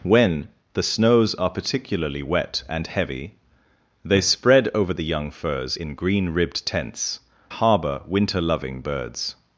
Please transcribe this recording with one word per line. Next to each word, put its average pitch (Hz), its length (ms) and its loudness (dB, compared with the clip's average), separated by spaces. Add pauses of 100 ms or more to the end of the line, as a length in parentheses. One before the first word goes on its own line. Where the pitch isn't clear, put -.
When, 92 440 4 (260)
the 95 80 -2
snows 113 540 4
are 92 160 -2
particularly 82 720 -4
wet 80 440 -2
and 80 200 -4
heavy 71 460 -6 (720)
they 95 180 4
spread 123 520 4
over 92 220 0
the 85 80 -4
young 78 260 -4
firs 67 480 -6
in 76 200 -8
green 92 340 0
ribbed 82 360 -2
tents - 540 -6 (280)
harbor 78 580 0
winter 98 360 0
loving 67 400 -2
birds. 64 560 -8 (200)